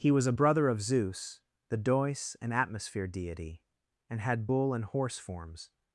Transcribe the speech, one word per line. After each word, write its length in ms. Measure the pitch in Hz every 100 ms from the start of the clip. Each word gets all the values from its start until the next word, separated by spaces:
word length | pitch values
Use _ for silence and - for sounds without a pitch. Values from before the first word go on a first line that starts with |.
He 80 | 147
was 160 | 139
a 80 | 127
brother 380 | 120 147 156 143
of 120 | 110
Zeus, 600 | 101 131 98 92 - - _ _ _
the 100 | 110
dois 600 | 107 131 139 139 - -
and 120 | 117
atmosphere 520 | 117 131 104 - 104
deity, 600 | 95 92 87 82 80 80 _ _ _ _ _
and 120 | 117
had 280 | 117 120 110
bull 280 | 131 135
and 100 | 120
horse 340 | 104 139 127 -
forms. 520 | - 90 82 80 - _ _